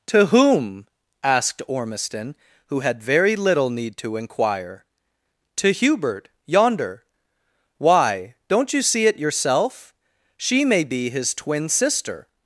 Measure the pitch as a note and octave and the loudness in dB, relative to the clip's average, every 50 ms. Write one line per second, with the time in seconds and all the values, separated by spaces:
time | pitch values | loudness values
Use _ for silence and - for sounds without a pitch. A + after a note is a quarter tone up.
0 | _ - - G#3 G#3 D#3+ G3 A#3+ C#4 C#4+ C4 D#3+ A#2+ G2+ G2 G2 G2+ _ _ _ | _ 2 4 4 4 6 6 6 6 6 4 2 0 -4 -10 -14 -18 _ _ _
1 | _ _ _ _ - C3+ C3 B2 - - - - - - C3 C3 A#2+ A2+ A2 G2+ | _ _ _ _ 0 2 2 2 2 -2 -8 -8 -10 -8 -6 -6 -6 -8 -8 -8
2 | - - - G#2+ A2 C3 D3 _ _ _ _ _ _ _ C#3+ C3+ C3 C3+ A#2+ A2+ | -10 -8 -8 -10 -10 -10 -14 _ _ _ _ _ _ _ -6 -2 -2 -2 -2 -2
3 | G#2+ A#2+ C#3 E3 F#3+ G3+ A3 G3+ G3 F#3+ F3+ D3 C3+ B2+ A#2+ A#2+ A#2 A2+ G#2 - | -2 0 2 2 2 2 0 0 0 0 2 2 0 0 -2 -4 -8 -8 -10 -10
4 | - A2+ A2 A2 A2+ - - - A2+ G#2+ G2+ F#2+ F2+ F2 F#2+ G2 _ _ _ _ | -10 -8 -8 -8 -10 -10 -2 0 0 0 0 -4 -6 -12 -16 -20 _ _ _ _
5 | _ _ _ _ _ _ _ _ _ _ _ - - G3 F#3+ - A#3+ C#4 D#4 A#3 | _ _ _ _ _ _ _ _ _ _ _ -2 0 0 0 2 2 0 2 0
6 | D3+ B2 G2+ G2 _ _ _ _ _ - D#3 G3 A3 B3 A#3 E3 A#2+ F#2 F#2 G#2+ | -2 -4 -4 -6 _ _ _ _ _ 0 2 4 4 4 2 -2 -6 -8 -8 -14
7 | _ _ _ _ _ _ _ _ _ _ _ _ _ _ _ _ C3+ D#3+ F3+ F3 | _ _ _ _ _ _ _ _ _ _ _ _ _ _ _ _ 2 4 4 4
8 | C#3 A2+ G2+ F#2+ F#2 A2 _ _ _ _ F#3 A3+ C#4 C4 - C#4+ B3+ - - A#3 | 4 0 -2 -4 -8 -14 _ _ _ _ 0 0 0 0 -2 -2 0 0 0 2
9 | A3 A3 G#3+ - D3 D3+ - - - E3+ D3 D3+ G3+ C4 - - - _ _ _ | 2 2 2 2 -4 -4 -2 -2 0 0 2 2 0 -2 -4 -12 -20 _ _ _
10 | _ _ _ _ _ _ _ _ - - B3 C4+ D4 C4+ A3 F3+ D#3 B2 B2+ B2+ | _ _ _ _ _ _ _ _ -4 -2 0 0 2 2 2 0 0 -2 -4 -4
11 | B2 A#2+ A#2+ C#3 B2 - - - - D3+ D3+ D3 D#3 D#3+ - - B3+ D4 - - | -4 -4 -4 -4 -4 -4 -6 -6 -6 -6 -4 -4 -2 -2 -2 0 0 0 -2 -4
12 | - - F#2 D2 - _ _ _ _ | -6 -8 -12 -12 -16 _ _ _ _